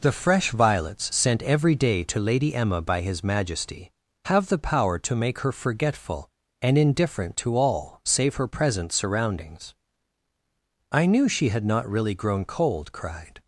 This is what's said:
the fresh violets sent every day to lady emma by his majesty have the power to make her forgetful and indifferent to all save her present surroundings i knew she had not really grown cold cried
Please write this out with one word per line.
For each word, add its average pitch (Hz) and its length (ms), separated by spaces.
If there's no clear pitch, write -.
the 143 100
fresh 185 380
violets 107 640
sent 117 300
every 151 320
day 107 300
to - 160
lady 127 340
emma 101 260
by 90 200
his 90 200
majesty 95 720
have 190 200
the 175 180
power 101 340
to - 160
make 120 240
her 135 120
forgetful - 800
and 131 160
indifferent 147 600
to 120 180
all 123 480
save - 320
her 131 100
present 95 460
surroundings 95 840
i 151 160
knew 240 220
she 143 220
had 107 160
not 110 200
really 107 300
grown 98 300
cold 107 480
cried 82 440